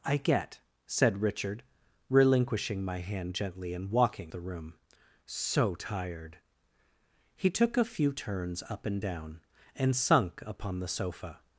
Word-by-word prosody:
I 140 - +2
get," 140 - 0 0.3
said 100 - +3
Richard, 105 0 -1 0.5
relinquishing 125 -6 +4
my 90 -1 -4
hand 90 -1 -5
gently 95 -3 -4
and 95 +2 -6
walking 115 -9 +2
the 85 +3 -9
room, 85 -3 -9 0.5
"so - - +1
tired!" 85 -5 -7 1.0
He 190 - +3
took 235 +6 +2
a 240 -2 +3
few 150 -10 +1
turns 90 -9 -5
up - - -8
and 100 -2 -2
down 80 -5 -7 0.3
and 130 -1 +2
sunk 95 -8 +4
upon 100 -3 -6
the 90 - -5
sofa. 90 0 -5
100 Hz, 140 wpm, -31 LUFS, 90-125 Hz, 1.0 s, relinquishing